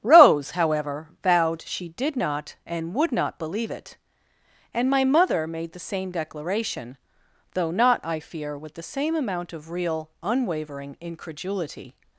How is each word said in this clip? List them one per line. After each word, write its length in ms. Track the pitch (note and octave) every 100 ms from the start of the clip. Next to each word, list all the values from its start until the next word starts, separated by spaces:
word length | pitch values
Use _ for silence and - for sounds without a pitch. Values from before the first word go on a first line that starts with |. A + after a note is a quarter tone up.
Rose, 480 | G#3+ E4 B3 D3 C#3
however, 580 | F3+ E3 D3+ C#3+ C#3+ D#3+ -
vowed 400 | F#3 F3 E3 E3
she 280 | - - F3
did 260 | E3 C#4
not 400 | C#4 E3 D3 - -
and 300 | - E3+ E3
would 160 | G3+ D#4+
not 260 | G#3 C#3+ -
believe 340 | D#3 G3+ A3
it, 280 | B2 - - _ _ _ _ _ _ _
and 160 | A3+ B3+
my 160 | C4+
mother 420 | C4 D4 F4+ F3+ D#3+
made 260 | E3 E3
the 140 | F3+ -
same 240 | F#3+ F#3+
declaration, 880 | E3+ D#3 D3+ D#3 G#3 G#3+ D3+ A#2+ C3+ _ _ _ _ _
though 180 | F#3 E3
not, 300 | F3+ B3 A#3+
I 160 | E3 D#3+
fear, 360 | - D#3+ D3 C#3+
with 200 | D3+ -
the 60 |
same 320 | E3 C4+ D4+
amount 380 | D#4+ A#3+ F3 F3
of 180 | D#3+ D#3
real, 380 | F3 F3 D#3+ D#3 _
unwavering 760 | F3 B3+ A#3 D#3 D3+ C#3 C#3 -
incredulity. 920 | E3+ E3 - D3+ F#3 G3+ D3+ - B2 _ _